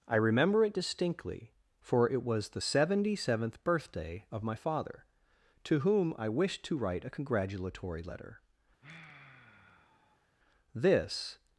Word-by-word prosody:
I 115 - 0
remember 140 - +5
it 210 - -2
distinctly 170 - -4 0.3
for 120 -1 +3
it 130 -3 -1
was 110 -4 -2
the - - -8
seventy 200 +8 +3
seventh 115 - -2
birthday 100 - -3
of 110 -2 -7
my 110 0 -3
father, 150 +5 -5 0.6
to 155 -3 +2
whom 195 -3 +3
I 110 -1 -5
wished 185 - 0
to 165 - -2
write 90 -6 -3
a 130 - -9
congratulatory 95 - -4
letter. 85 0 -14 2.3
This - - +2
120 Hz, 125 wpm, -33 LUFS, 110-170 Hz, 2.3 s, remember